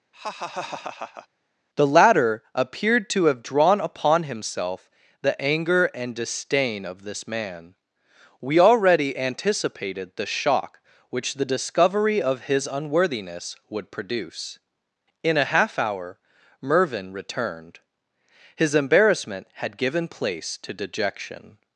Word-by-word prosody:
The 145 - +5
latter 140 - +6
appeared 210 - +1
to 190 -5 +2
have 135 -6 +2
drawn 150 - +4
upon 165 0 +1
himself 105 - -7 0.3
the - - 0
anger 165 +6 +3
and 125 -1 -7
disdain 115 -1 -2
of 90 +2 -11
this 105 0 -9
man. 95 -6 -8 0.7
We 140 +7 +1
already 180 - +6
anticipated 125 - -3
the - - -5
shock - - -1 0.3
which 125 +1 -4
the 140 0 -2
discovery 190 +10 +2
of 130 -2 -2
his 135 0 0
unworthiness 140 - -3
would - - -8
produce. - - -7 0.6
In 165 -1 +2
a 140 -2 +4
half 210 +9 +2
hour 95 -4 -4 0.4
Mervyn 145 - +1
returned. 85 -4 -7 0.7
His 160 -2 0
embarrassment 150 - +3
had - - -7
given 170 +6 -2
place - - -5
to - - -11
dejection. - - -7
140 Hz, 115 wpm, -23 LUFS, 110-170 Hz, 0.7 s, latter